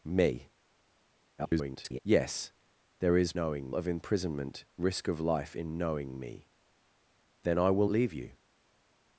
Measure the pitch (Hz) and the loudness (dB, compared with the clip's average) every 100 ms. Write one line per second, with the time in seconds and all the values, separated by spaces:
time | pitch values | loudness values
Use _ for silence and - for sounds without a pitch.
0 | 76 92 82 62 - _ _ _ _ _ | 2 4 4 2 -12 _ _ _ _ _
1 | _ _ _ - 73 82 71 65 - 62 | _ _ _ -10 -2 0 -2 -8 -10 -8
2 | 101 95 64 - - _ _ _ _ _ | 2 2 2 -6 -10 _ _ _ _ _
3 | 90 90 87 87 80 73 67 78 85 85 | 4 4 4 0 -2 -4 -4 -4 -2 -4
4 | - 101 87 71 69 - - - 90 92 | -2 -2 0 -4 -6 -10 -18 -2 -2 0
5 | - 78 80 78 76 - 82 82 85 76 | -4 -2 0 0 -2 -8 -6 -2 -2 -2
6 | 69 65 62 50 _ _ _ _ _ _ | -6 -8 -10 -12 _ _ _ _ _ _
7 | _ _ _ _ 87 85 92 98 101 107 | _ _ _ _ 0 4 4 4 4 2
8 | 123 76 60 - _ _ _ _ _ _ | 0 -4 -12 -16 _ _ _ _ _ _
9 | _ | _